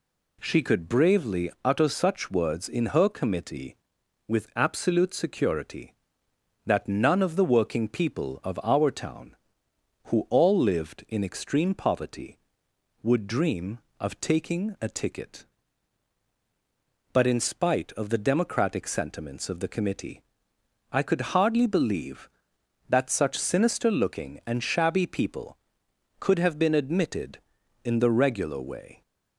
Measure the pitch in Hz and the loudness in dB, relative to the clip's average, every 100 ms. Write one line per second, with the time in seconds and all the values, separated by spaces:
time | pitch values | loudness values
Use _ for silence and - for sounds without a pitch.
0 | _ _ _ _ - 165 - 104 85 123 | _ _ _ _ 0 0 2 0 2 2
1 | 170 202 131 92 87 - 123 139 156 - | 4 4 0 -2 -2 -2 -2 2 0 2
2 | 185 - - 92 80 82 - 120 110 156 | 0 0 -4 0 0 -2 -4 -2 0 2
3 | 202 - 123 90 - 71 67 - _ _ | 2 0 -2 -2 -6 -12 -12 -16 _ _
4 | _ _ - 110 - - 139 - - 175 | _ _ -4 -4 -2 -2 -2 0 0 2
5 | 180 - 151 - 123 78 71 73 - _ | 0 -2 -8 0 0 0 -6 -12 -14 _
6 | _ _ _ _ _ _ - 104 - 101 | _ _ _ _ _ _ 0 0 2 2
7 | 131 190 190 160 175 120 110 120 110 - | 4 4 2 2 4 4 4 -2 -2 -2
8 | 165 - 69 67 98 90 104 139 151 - | -2 -2 -6 -6 -6 -4 2 4 4 0
9 | 78 117 - _ _ _ _ _ _ _ | -12 -12 -18 _ _ _ _ _ _ _
10 | - - - 127 175 202 113 87 80 - | -2 -2 2 4 4 4 2 2 -2 -12
11 | - 110 98 - - 143 180 190 - 87 | -6 -4 -4 -6 -2 0 0 -2 -4 -6
12 | 78 - - - _ _ _ _ _ _ | -6 -10 -16 -18 _ _ _ _ _ _
13 | 110 120 101 117 170 90 92 117 _ _ | 0 0 0 -2 -2 -2 -6 -10 _ _
14 | 104 - - 160 - 175 214 196 110 - | -8 -6 0 0 0 -4 -4 -6 -8 -4
15 | 98 - - - - _ _ _ _ _ | -6 -6 -14 -16 -20 _ _ _ _ _
16 | _ _ _ _ _ _ _ _ _ _ | _ _ _ _ _ _ _ _ _ _
17 | _ 131 123 120 - - 175 120 82 - | _ 2 4 2 -2 -2 0 0 -2 -8
18 | 104 113 104 143 175 - 98 95 - - | -2 0 2 0 0 0 0 -2 -6 -4
19 | 78 - 76 69 - 87 95 - 101 95 | -6 -8 -12 -10 -8 -6 -6 -2 -4 -4
20 | - - _ _ _ _ _ _ _ 131 | -10 -14 _ _ _ _ _ _ _ -4
21 | 143 139 110 180 214 226 240 170 120 92 | -2 -2 0 2 2 2 2 2 2 0
22 | 65 - - _ _ _ _ _ - 127 | -4 -12 -18 _ _ _ _ _ 0 0
23 | 131 - 135 - - 185 233 - 226 185 | 2 0 0 0 0 2 2 2 0 2
24 | 95 - 69 - - 120 - - 165 175 | 0 -2 -10 -10 -4 -4 -2 0 2 0
25 | 180 - 101 - - - _ _ _ _ | -2 -2 -2 -4 -10 -14 _ _ _ _
26 | _ _ - 180 175 151 160 151 135 180 | _ _ 2 4 2 2 2 2 0 -2
27 | 170 80 67 - _ _ _ _ 120 117 | -2 -4 -8 -14 _ _ _ _ -2 2
28 | 120 117 139 104 80 69 65 60 - - | 4 4 2 0 -4 -6 -8 -10 -14 -20
29 | _ _ _ | _ _ _